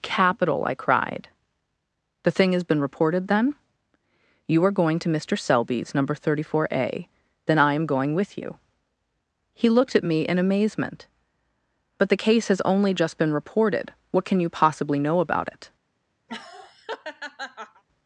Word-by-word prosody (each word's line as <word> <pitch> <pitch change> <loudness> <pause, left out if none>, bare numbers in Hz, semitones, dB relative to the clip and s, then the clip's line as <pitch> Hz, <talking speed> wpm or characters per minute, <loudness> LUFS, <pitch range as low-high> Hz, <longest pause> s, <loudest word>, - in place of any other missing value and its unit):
"Capital," 185 -3 +1
I - - -1
cried. - - -1 0.9
"The 175 - +3
thing 185 +1 +3
has 180 0 0
been 160 -3 0
reported 160 +6 -1
then? 215 +8 +2 0.9
You 165 +3 +3
are 195 - +4
going 165 -5 +1
to 170 - -4
Mister 155 +5 -2
Selby's, 120 - -1
number 140 0 0
thirty 150 0 -3
four 155 0 -1
A; 180 - -3 0.4
then 160 -1 +3
I 145 0 +5
am 160 +2 -1
going 140 0 -1
with 200 +3 -2
you." - - -11 1.0
He 235 - +2
looked 245 +1 +3
at 215 - +4
me 160 -3 -1
in 175 +1 +1
amazement. 200 +3 -1 0.9
"But 195 0 +2
the 200 - +4
case 220 +2 +2
has 200 -2 +1
only 195 +1 +2
just 165 -3 -2
been 160 -2 +1
reported. 215 +9 -1 0.2
What 185 0 0
can 195 - +1
you 170 -1 -1
possibly 150 -2 +1
know 150 +5 +1
about 170 - -1
it?" - - -14
175 Hz, 155 wpm, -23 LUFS, 155-195 Hz, 1.0 s, I